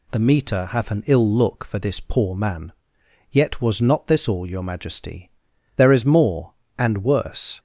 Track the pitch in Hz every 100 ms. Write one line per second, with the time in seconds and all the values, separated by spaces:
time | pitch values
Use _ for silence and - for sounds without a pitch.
0 | _ 104 113 147 - 98 92 120 - 104
1 | 127 131 110 113 113 - - 101 101 -
2 | - 127 98 92 107 85 80 _ _ _
3 | _ _ _ 135 147 - 120 107 120 151
4 | - 156 - 92 90 92 92 90 82 -
5 | 82 82 - _ _ _ _ - 131 131
6 | 123 165 123 80 82 _ _ - 120 101
7 | 110 139 - - - -